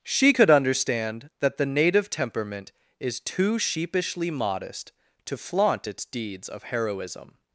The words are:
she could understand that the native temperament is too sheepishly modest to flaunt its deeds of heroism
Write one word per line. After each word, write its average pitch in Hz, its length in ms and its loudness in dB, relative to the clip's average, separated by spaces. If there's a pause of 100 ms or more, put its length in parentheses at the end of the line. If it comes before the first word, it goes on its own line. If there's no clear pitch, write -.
she - 300 4
could 240 200 6
understand 127 800 2 (100)
that 139 180 2
the 143 80 2
native 165 440 2
temperament 104 640 -4 (280)
is 123 200 -4
too 208 380 0
sheepishly 175 720 -4
modest 98 640 -6 (340)
to 139 100 -4
flaunt 175 520 0
its - 180 -8
deeds 104 440 -6
of - 160 -10
heroism 101 760 -6 (160)